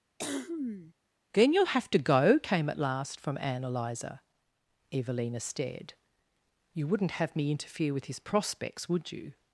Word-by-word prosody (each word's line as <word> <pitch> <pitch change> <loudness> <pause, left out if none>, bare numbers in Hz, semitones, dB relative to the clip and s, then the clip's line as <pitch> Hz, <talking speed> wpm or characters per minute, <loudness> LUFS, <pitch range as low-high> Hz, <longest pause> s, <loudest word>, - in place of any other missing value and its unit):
"Then 235 +9 +8
you'll 390 0 +6
have 255 -6 +1
to - - +6
go?" 140 - +7
came 170 - +1
at - - -4
last 135 -1 -2
from 145 -2 -4
Ann 130 -3 -3
Eliza. 120 -2 -5 0.7
Evelina 120 -2 -3
stared. 110 - -6 0.8
"You 150 -2 -3
wouldn't 195 -6 +1
have 165 -1 -2
me 150 -1 +1
interfere 150 0 -2
with 135 -1 -4
his 135 - -8
prospects, 210 -3 -2
would 175 -1 -1
you?" 160 -4 -12
150 Hz, 145 wpm, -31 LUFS, 130-175 Hz, 0.8 s, Then